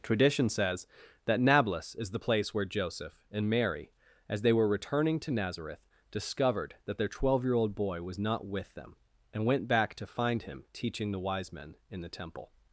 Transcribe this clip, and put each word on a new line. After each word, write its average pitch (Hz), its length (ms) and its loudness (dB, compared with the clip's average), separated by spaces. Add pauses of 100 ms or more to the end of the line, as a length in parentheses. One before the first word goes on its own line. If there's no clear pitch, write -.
Tradition 123 480 4
says 92 380 -2 (380)
that 110 140 4
Nablus 123 560 4
is 98 160 -6
the 104 80 -4
place 107 380 0
where 104 100 0
Joseph 90 680 -6
and 107 180 -2
Mary 104 420 0 (380)
as 104 140 -2
they 117 100 6
were 110 160 6
returning 151 520 0
to - 100 -8
Nazareth 85 540 -4 (260)
discovered 104 640 -2 (100)
that 101 120 -4
their 104 120 0
twelve 131 360 2
year 127 100 2
old 110 200 2
boy 92 280 -2
was 92 160 -6
not 107 280 -2
with 98 280 -6
them - 220 -16 (360)
and 110 120 -2
went 123 220 2
back 113 280 2
to 104 120 -10
find 120 360 -2
Him 67 300 -12
teaching 107 380 -4
the 98 80 -2
wise 95 340 -4
men 78 220 -12 (160)
in 98 100 -8
the 85 80 -10
temple. - 420 -12 (220)